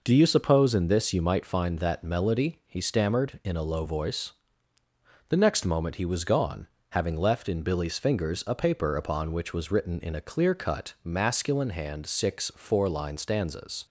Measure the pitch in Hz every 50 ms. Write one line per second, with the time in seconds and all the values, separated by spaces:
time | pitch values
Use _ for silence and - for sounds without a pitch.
0 | _ - 120 139 160 160 - 151 - - 143 139 139 131 110 98 87 85 101 110
1 | - - - 90 82 87 92 92 - - - 90 87 87 85 80 87 85 78 -
2 | - 82 87 87 92 110 113 120 135 165 - _ _ _ - 90 - - - 117
3 | 107 104 113 123 139 135 - - _ 95 87 82 78 78 80 80 80 78 80 78
4 | 76 90 117 - - - _ _ _ _ _ _ _ _ _ _ _ _ _ _
5 | _ _ - _ _ _ 156 180 214 214 - - - 95 82 82 82 82 78 -
6 | 92 85 90 85 85 - 110 151 120 76 - - 95 _ _ _ _ _ - 92
7 | 80 85 80 78 90 107 120 - - - 90 80 78 90 92 87 87 85 - -
8 | - 135 139 98 82 78 87 - - - 123 - - 170 165 - 80 73 73 73
9 | - - 76 78 78 80 80 85 82 - - 85 82 - 98 107 - 90 85 80
10 | - 82 80 76 - - - 160 170 185 185 185 - - - - - - - _
11 | _ 85 85 92 104 120 120 - - - 139 139 135 123 85 82 76 73 73 76
12 | 76 - - - - 98 - - - - - - - - 110 101 98 95 82 73
13 | 76 73 73 73 - - 107 107 95 82 78 - - - - - - _